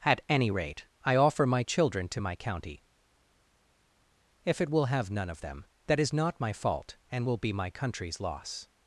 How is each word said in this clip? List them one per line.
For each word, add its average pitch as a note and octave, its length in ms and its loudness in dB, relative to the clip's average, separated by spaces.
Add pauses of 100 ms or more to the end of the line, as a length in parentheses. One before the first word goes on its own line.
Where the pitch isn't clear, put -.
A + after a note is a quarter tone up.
At C#3 240 2
any C3 220 4
rate, E2+ 380 -4 (160)
I C3 120 2
offer C#3+ 300 6
my B2 180 2
children G2+ 460 0
to - 120 -4
my F#2 140 -2
county. E2+ 480 -8 (1600)
If F3 160 0
it D#3+ 80 0
will D3+ 160 4
have B2 240 0
none G2+ 180 -2
of E2 140 -8
them, C#2 260 -10 (220)
that D3+ 100 4
is D3+ 140 2
not D#3+ 280 0
my A2 120 -2
fault, - 440 -4 (140)
and B2 160 -2
will B2 100 0
be G#2+ 160 -2
my G2 180 -4
country's F#2+ 500 -6
loss. - 480 -8 (180)